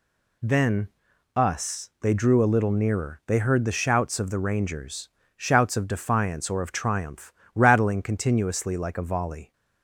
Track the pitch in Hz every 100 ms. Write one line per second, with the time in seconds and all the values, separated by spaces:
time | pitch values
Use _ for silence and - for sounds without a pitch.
0 | _ _ _ _ 113 139 131 104 101 _
1 | _ _ _ 120 117 76 - - - _
2 | 110 104 120 123 110 113 107 104 110 104
3 | 73 76 - 113 110 131 113 - 135 120
4 | 113 - 95 101 98 104 95 78 67 -
5 | - _ _ _ - 127 120 110 98 98
6 | - 113 101 80 - 95 87 - 117 101
7 | 78 71 - _ _ 110 123 120 104 98
8 | - 107 131 120 95 90 95 92 87 87
9 | 87 90 87 78 76 _ _ _